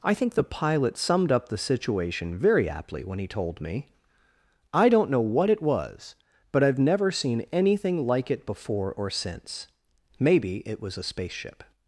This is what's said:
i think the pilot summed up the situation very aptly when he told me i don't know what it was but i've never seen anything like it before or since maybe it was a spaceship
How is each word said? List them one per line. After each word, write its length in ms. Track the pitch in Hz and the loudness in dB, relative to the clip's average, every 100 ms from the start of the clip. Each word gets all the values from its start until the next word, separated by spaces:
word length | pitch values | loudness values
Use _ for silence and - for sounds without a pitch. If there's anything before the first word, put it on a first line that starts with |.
i 100 | 190 | 0
think 200 | 208 247 | 0 0
the 100 | - | 0
pilot 540 | - - 156 156 127 - | -2 -2 0 2 2 0
summed 340 | - 180 175 | 0 2 4
up 180 | 123 - | 2 0
the 100 | 104 | -8
situation 800 | - 127 - 101 87 85 85 90 | -2 -2 0 0 -2 -4 -6 0
very 320 | 180 208 85 | 2 2 0
aptly 340 | 78 - 76 | -4 -8 -10
when 140 | 92 95 | -8 -8
he 100 | 95 | -6
told 320 | - 85 82 | -4 -6 -6
me 280 | 80 107 - _ _ _ _ _ _ _ _ | -6 -6 -8 _ _ _ _ _ _ _ _
i 160 | 160 233 | 2 4
don't 220 | 226 175 | 4 4
know 100 | 131 | 2
what 300 | 113 123 196 | 2 2 2
it 120 | 214 | 2
was 540 | 151 117 62 50 - - _ _ _ | 2 0 -2 -12 -20 -20 _ _ _
but 120 | 139 | 2
i've 160 | 139 131 | 4 4
never 320 | 139 202 196 | 4 4 0
seen 340 | - 135 113 - | 0 -2 -2 -2
anything 560 | 175 190 202 185 175 123 | 2 2 2 0 -2 0
like 240 | 127 127 | 0 0
it 140 | 127 | -4
before 480 | - 101 - 104 95 | -4 -8 -4 -2 -2
or 180 | - 98 | -4 -4
since 560 | - 95 85 - - - _ _ _ _ _ | -4 -6 -10 -12 -16 -16 _ _ _ _ _
maybe 400 | 135 180 98 98 98 | 4 4 2 -8 -8
it 140 | 107 | -8
was 160 | 101 101 | -8 -8
a 60 | |
spaceship 600 | - - 90 - - _ - _ | -8 -8 -8 -8 -14 _ -20 _